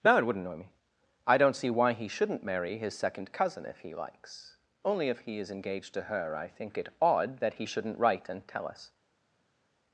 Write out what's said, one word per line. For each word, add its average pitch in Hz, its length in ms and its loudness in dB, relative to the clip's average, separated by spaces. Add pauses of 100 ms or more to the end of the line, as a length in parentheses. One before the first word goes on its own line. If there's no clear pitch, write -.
No; 233 140 10
it 143 80 4
wouldn't 101 200 -2
annoy 87 120 -6
me. 92 120 -14 (580)
I 123 100 8
don't 135 180 6
see 131 140 -2
why 120 240 4
he 110 140 -6
shouldn't 196 360 -2
marry 92 340 -2
his 110 200 -6
second 95 340 -4
cousin 180 340 -2
if 60 140 -12
he 82 140 -14
likes. - 640 -14 (260)
Only 190 260 0
if 117 100 -2
he 107 200 -8
is 98 120 -8
engaged 98 420 -6
to 92 100 -4
her, 85 320 -4
I 78 120 -6
think 107 300 -10
it 147 120 -6 (120)
odd 131 380 2
that 131 160 0
he 113 100 -6
shouldn't 107 340 -6
write 104 300 2
and 92 180 -10
tell 101 200 -8
us." - 240 -14 (1040)